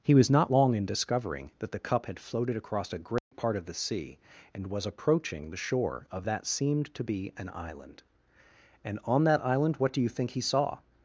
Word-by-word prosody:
He 145 - +7
was 130 -1 +9
not 145 +2 +6
long 130 -2 +6
in 100 -2 -1
discovering 100 - -2
that - - -7
the - - -6
cup - - 0
had - - -9
floated 120 +1 -2
across 105 -2 -4
a - - -3
great 115 +9 -5
part 115 -2 -1
of 100 -4 -5
the 85 - -10
sea, - - -4 0.4
and 95 -1 -8
was 100 +1 -4
approaching 105 - 0
the - - -11
shore - - -2
of 95 +1 -8
that 110 0 -3
seemed 145 +1 0
to 125 - -5
be 105 -5 -4
an 95 - -8
island. 85 -2 -12 0.8
And 105 +1 -6
on 130 +6 +4
that 155 -3 +5
island 140 +4 +2
what 135 0 +1
do 135 - +1
you 120 - +2
think 125 +1 -3
he 125 - -3
saw? 140 +3 +1
120 Hz, 215 wpm, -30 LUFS, 100-135 Hz, 0.8 s, was